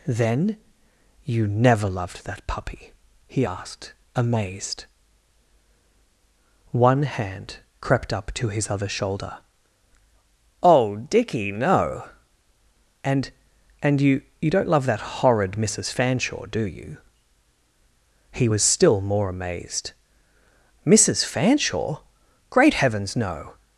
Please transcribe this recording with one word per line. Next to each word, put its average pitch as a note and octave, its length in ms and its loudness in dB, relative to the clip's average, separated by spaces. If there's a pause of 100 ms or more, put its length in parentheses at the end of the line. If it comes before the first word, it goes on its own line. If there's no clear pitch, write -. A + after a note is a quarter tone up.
"Then B2+ 500 0 (680)
you A2+ 220 0
never G#2+ 400 4
loved F#2 380 -8
that - 220 -12
puppy?" - 480 -10 (320)
he C3 180 -2
asked, - 520 -10 (200)
amazed. A2 720 -2 (1900)
One B2+ 320 4
hand G2+ 540 -8 (240)
crept - 320 0
up G2 220 -6
to A#2+ 140 -4
his G#2 200 -4
other G2+ 200 -4
shoulder. G2 500 -6 (1200)
"Oh, B2 360 6
Dicky, B2+ 540 0
no! G#2 560 -2 (960)
And, C3+ 280 0 (500)
and C#3+ 180 2
you, C#3 220 4 (180)
you D#3 120 0
don't F#3+ 180 0
love D3 160 2
that A#2 160 0
horrid G#2 560 0
Missus G#2+ 340 -4
Fanshawe, B2+ 600 -2
do A2+ 120 -2
you?" G2+ 360 -10 (1300)
He B2 180 0
was G#2+ 180 2
still C3 360 4
more G2+ 300 -2
amazed. F2+ 640 -10 (920)
"Missus D#3 380 4
Fanshawe? D3+ 760 0 (500)
Great C#4 240 6
heavens, G#2+ 420 0
no! F2+ 380 -4 (240)